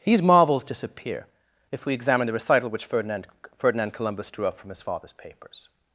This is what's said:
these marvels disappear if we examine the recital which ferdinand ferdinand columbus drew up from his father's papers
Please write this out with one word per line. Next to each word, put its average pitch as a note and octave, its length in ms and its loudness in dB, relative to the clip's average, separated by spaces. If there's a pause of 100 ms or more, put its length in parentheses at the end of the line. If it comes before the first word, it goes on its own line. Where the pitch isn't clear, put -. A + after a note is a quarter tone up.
these G#3+ 200 4
marvels E3+ 400 6
disappear - 640 -10 (440)
if - 160 -8
we C#3 60 0
examine B2 340 2
the A2 60 -4
recital A#2+ 360 2
which G#2+ 160 -8
ferdinand G#2+ 400 -4 (320)
ferdinand A2 360 0
columbus G#2 360 -6
drew G#2 160 -6
up F2+ 100 -2
from - 140 -20
his F#2+ 140 -14
father's - 320 -10
papers - 560 -20 (240)